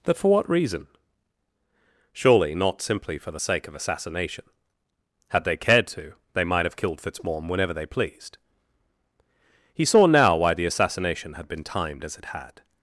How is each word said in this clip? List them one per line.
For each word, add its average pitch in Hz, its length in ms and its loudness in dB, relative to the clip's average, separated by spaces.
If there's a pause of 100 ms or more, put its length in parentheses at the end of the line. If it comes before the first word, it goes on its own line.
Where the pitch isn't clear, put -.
But 170 140 0
for 196 140 2
what 202 180 2
reason? 113 380 -2 (1300)
Surely, 92 420 4
not 92 260 -2
simply 98 360 -6
for - 140 -14
the 78 80 -14
sake 85 300 -4
of 76 80 -16
assassination. 85 720 -8 (840)
Had 87 160 0
they 82 120 -2
cared 117 320 2
to, - 240 -14 (200)
they 92 100 -2
might 87 220 0
have 85 120 -4
killed 85 240 -6
FitzMaugham 82 480 -8
whenever 90 240 -2
they 78 120 -6
pleased. - 520 -8 (1400)
He 165 120 0
saw 208 220 8
now 139 280 8
why 82 180 2
the 87 120 -2
assassination 85 680 -2
had 82 120 -14
been 80 160 -10
timed 76 400 -6
as 78 140 -12
it - 100 -18
had. - 340 -14 (220)